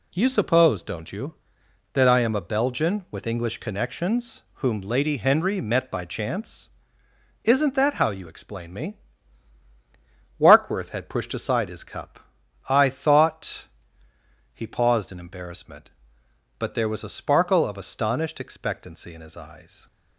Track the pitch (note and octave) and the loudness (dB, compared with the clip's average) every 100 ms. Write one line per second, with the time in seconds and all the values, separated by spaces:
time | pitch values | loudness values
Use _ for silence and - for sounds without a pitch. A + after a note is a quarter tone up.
0 | _ - B3 A3 F3 E3+ E3 G2+ - E2+ | _ 0 2 2 4 6 6 4 -4 -8
1 | E2 G2 C#3+ - _ _ _ _ _ C#3 | -6 -8 -8 -10 _ _ _ _ _ 2
2 | B2+ B2 A#2 G#2+ F2+ G#2+ B2+ B2 D#3+ G#3 | 4 4 2 -2 -2 0 0 0 -2 -2
3 | - G2+ A2+ A#2 A#2 - - G2 A#2+ - | -6 -6 -4 -2 -2 -4 -6 -4 -4 -2
4 | F3+ A#3+ - - _ _ C3 G#2+ F#2+ B2 | -2 -2 -4 -16 _ _ -2 -2 -2 -2
5 | D3 C#3 C3 D3 F3 G3+ A2 B2 - F2+ | 0 -2 0 0 0 -4 0 0 0 -8
6 | F2 - G#2+ F3 - - - _ _ _ | -6 -6 -4 -6 -8 -16 -20 _ _ _
7 | _ _ _ _ - C4 D4 C4+ C#4 G#3+ | _ _ _ _ 2 2 2 2 0 2
8 | B2+ G2 F2 - - G2 E2+ F#2 E3 G#3 | -2 -2 -10 -14 -10 -10 -8 -6 -8 -8
9 | _ _ _ _ _ _ _ - _ _ | _ _ _ _ _ _ _ -20 _ _
10 | _ _ _ _ D#3 A3 - G2+ F#2 G2+ | _ _ _ _ 8 8 6 -6 -4 -8
11 | - B2 - - - B2 F#2+ F2 - F2 | -4 -4 -4 -6 0 0 0 -8 -10 -12
12 | - - _ _ _ _ - C3+ C#3 - | -12 -20 _ _ _ _ 0 2 2 2
13 | D#3 D3 D#3+ - - - - _ _ _ | 4 6 6 0 -12 -12 -16 _ _ _
14 | - _ _ _ _ _ A2+ - A#2+ A#2 | -20 _ _ _ _ _ -8 0 2 2
15 | G2 F2+ F2 F2+ F2 F2 - D2 - _ | -2 -12 -12 -10 -10 -12 -14 -18 -20 _
16 | _ _ _ _ _ _ A2+ - A2 G#2+ | _ _ _ _ _ _ -4 -2 -2 -2
17 | G#2 - - D3 F3+ F#3 A#2+ G2 - - | -6 -6 2 2 4 2 0 -4 -10 -2
18 | A2 B2+ D#3 - - - A2 F#2+ F2 E2 | -2 0 -4 -6 -12 -6 -6 -6 -10 -12
19 | F2 E2 D#2+ E2+ D#2 D#2 E2+ - - _ | -12 -12 -14 -14 -14 -18 -20 -20 -20 _
20 | _ | _